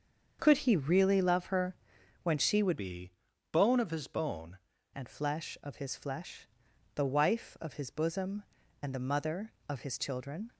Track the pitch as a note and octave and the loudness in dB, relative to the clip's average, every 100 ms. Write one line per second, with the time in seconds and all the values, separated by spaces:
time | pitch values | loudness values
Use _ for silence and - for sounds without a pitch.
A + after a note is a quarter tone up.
0 | _ _ _ _ - D4 - F3+ C3+ F#3 | _ _ _ _ 4 6 4 2 4 4
1 | F#3+ G3 F3+ F3+ - F#3 F#3 - _ - | 6 4 4 0 0 -2 -2 -8 _ -20
2 | - _ F3 D3+ - G#3+ G3 D3 F#2+ F2 | -20 _ -2 0 2 2 2 0 -4 -8
3 | F2+ _ _ _ _ D#3 G#3+ B3+ G3+ D#3+ | -12 _ _ _ _ 4 4 4 0 -4
4 | C3 D3+ D#3 E2+ E2 F#2 _ _ _ A2+ | -4 -2 -2 -4 -8 -16 _ _ _ -12
5 | A#2+ - D3 D#3 - - D3 - C#3 - | -12 -4 -2 -2 -8 -10 -12 -8 -8 -6
6 | C#3 C3+ - - - _ _ _ _ - | -6 -6 -8 -16 -20 _ _ _ _ -2
7 | C#3 C#3+ D#3 A3+ - - D#3+ - C3+ - | 2 4 2 2 -4 -10 -10 -8 -8 -2
8 | E3 F#3+ F#3+ G3+ - _ _ _ C#3 C3 | -2 0 -4 -6 -10 _ _ _ -6 -4
9 | B2+ C#3+ D#3 F3 A3 _ - C#3 C#3 - | 0 0 -2 -4 -8 _ -8 -6 -6 -6
10 | - B2+ C3+ D#3 A#3 | -4 -4 -6 -8 -8